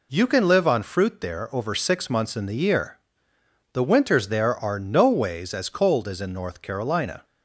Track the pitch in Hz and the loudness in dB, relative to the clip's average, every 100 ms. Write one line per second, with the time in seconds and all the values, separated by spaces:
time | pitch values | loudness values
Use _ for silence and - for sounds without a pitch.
0 | _ 143 254 269 185 185 165 117 101 - | _ 0 2 4 6 4 4 2 0 0
1 | 220 - 87 82 113 131 107 101 - 180 | 0 0 -8 -6 -6 -6 -4 -4 -2 -2
2 | - 117 110 113 98 113 190 147 76 - | 0 -2 -2 -4 -6 -2 0 0 -2 -12
3 | _ _ _ _ _ _ _ 127 127 247 | _ _ _ _ _ _ _ -4 2 2
4 | 262 151 98 110 113 - 107 101 98 135 | 4 0 2 0 0 0 -4 -4 0 4
5 | 254 214 101 85 90 101 92 - 196 143 | 4 4 -2 -4 -8 -8 -8 0 2 2
6 | 104 92 95 92 90 - - 98 120 170 | -2 -6 -6 -6 -8 -10 -8 -6 -2 -4
7 | 113 - _ _ | -4 -10 _ _